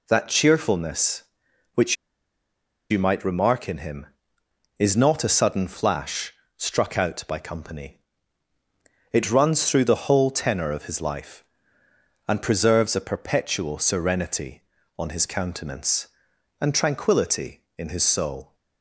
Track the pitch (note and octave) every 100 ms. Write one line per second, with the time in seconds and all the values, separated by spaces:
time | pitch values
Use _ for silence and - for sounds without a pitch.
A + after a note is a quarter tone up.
0 | _ A2+ - - D3 D#3 - F2+ E2 C#2+
1 | - - _ _ _ _ _ - E3+ -
2 | _ _ _ _ _ _ _ _ _ G#2
3 | F#2+ G2 G2 F2+ G#2 B2 - D2+ D#2+ C#2+
4 | - _ _ _ _ _ _ _ G2+ G2+
5 | C#3 D3 G#2+ - G#2+ G2 F2+ - G#2+ D#2
6 | C#2 - - _ _ _ - - G#2 -
7 | F2+ - - D#2 - E2 D2+ D#2 C#2 _
8 | _ _ _ _ _ _ _ _ _ _
9 | _ A#2 G#2 B2 D3+ D#3 - C#3 B2 A2
10 | - C#3 C3+ - - G2 D#2 D2 - E2
11 | D#2 C#2+ - - _ _ _ _ _ _
12 | _ _ - G#2+ - G2+ A2 A2+ A2 G2
13 | - G2+ - C#3 - - D#2 D2 - F#2+
14 | F2 F#2 E2+ - C#2 C2 _ _ _ -
15 | E2 E2+ - - F2+ E2+ D#2 C#2 - -
16 | - _ _ _ _ _ D3 C#3+ D#3 C#3+
17 | - E3 F2 - C2+ - _ - E2 E2+
18 | - - D#2 C2+ C#2 _ _ _